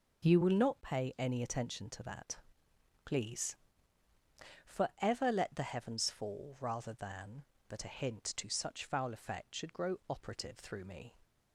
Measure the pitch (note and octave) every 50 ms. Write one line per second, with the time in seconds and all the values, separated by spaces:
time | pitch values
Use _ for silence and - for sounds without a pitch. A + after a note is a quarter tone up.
0 | _ _ _ _ - D#3+ F3 F3 E3 F#3 F#3+ G3 A#3+ C#4 - _ - - D3+ C3
1 | C3 C3 - - C3 B2+ B2+ A#2+ A#2+ - - C3 A#2+ A#2+ - - G2+ A2+ - -
2 | A2 - - - - - - - - - _ _ _ _ _ _ _ _ _ _
3 | _ - D#3 C3+ G#2+ A2 B2 - - - - _ _ _ _ _ _ _ _ _
4 | _ _ _ _ _ _ _ - - - - - - - - - F#3+ - _ -
5 | - G#3 A#3+ - C4+ B3 A3+ G3 - - - - C3+ - - B2 - - A2+ A2+
6 | - - - - A2 G#2 G2+ G2+ - D3 C3+ - C3 A#2+ A2+ A#2+ - A2+ A2 -
7 | G#2 G2 F#2 F#2+ G2 G#2 A2+ C#3+ - _ _ _ _ _ - - - A#2 - -
8 | C#3+ B2+ A2 G2 _ - - - - G#2 - - - - - - - - - C#3
9 | C3 B2 A2+ - - - G#2 - - _ - - - D#3+ - - F3 F#3 F#3 -
10 | _ - C#3 - - - G#2 - - - - - - - - G2+ F#2 F#2+ - -
11 | - A#2 _ - _ _ _ _ _ _